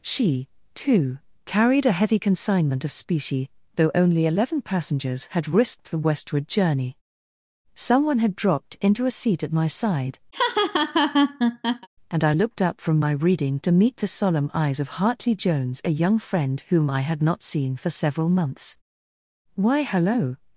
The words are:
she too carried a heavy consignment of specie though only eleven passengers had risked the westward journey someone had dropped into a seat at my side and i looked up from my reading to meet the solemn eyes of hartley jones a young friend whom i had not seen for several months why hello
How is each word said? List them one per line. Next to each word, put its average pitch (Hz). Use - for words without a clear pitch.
she 139
too 139
carried 254
a 254
heavy 202
consignment 180
of 147
specie 139
though 160
only 175
eleven 214
passengers 135
had 160
risked 202
the 160
westward 151
journey 139
someone 277
had 220
dropped -
into 208
a 262
seat 226
at 156
my 160
side 151
and 160
i 151
looked 175
up 175
from 156
my 147
reading 143
to 180
meet 196
the 208
solemn 160
eyes 147
of 139
hartley 233
jones 135
a 170
young 175
friend 143
whom 156
i 135
had 151
not 160
seen 131
for 170
several 160
months 175
why 254
hello 180